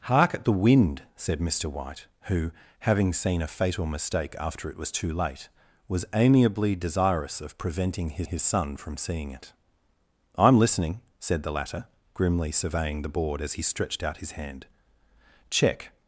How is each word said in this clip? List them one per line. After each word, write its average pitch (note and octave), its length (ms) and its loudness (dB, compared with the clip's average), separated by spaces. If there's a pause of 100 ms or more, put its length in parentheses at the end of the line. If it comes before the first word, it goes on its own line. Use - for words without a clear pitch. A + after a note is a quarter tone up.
"Hark D3 280 4
at - 120 -8
the G2+ 160 4
wind," G#2 420 6 (120)
said D#2+ 240 -4
Mister E2 300 -2
White, C#2 380 -10 (140)
who, E2 300 -2 (280)
having G2+ 340 2
seen F2 300 0
a D2+ 40 -4
fatal F#2 380 -2
mistake D#2 540 -4
after D#2+ 280 -6
it - 100 -10
was D2+ 140 -8
too - 220 -4
late, D#2 360 -4 (380)
was F2+ 240 -2
amiably A2 640 4
desirous F2 640 0
of D2+ 200 -12
preventing F2+ 500 -2
his E2 180 -6
his E2+ 180 -4
son D2 360 -2
from D2 200 -10
seeing D2+ 360 -6
it. - 220 -16 (840)
"I'm A2+ 220 8
listening," F#2+ 420 2 (160)
said D#2+ 240 -2
the D2+ 100 -6
latter, - 360 -6 (260)
grimly F2 380 2
surveying D#2 500 -2
the C#2+ 60 -6
board D2 340 -2
as D2+ 120 -6
he E2 100 -6
stretched - 400 -6
out D2 140 -4
his - 140 -12
hand. C#2 360 -12 (840)
"Check." - 400 0 (180)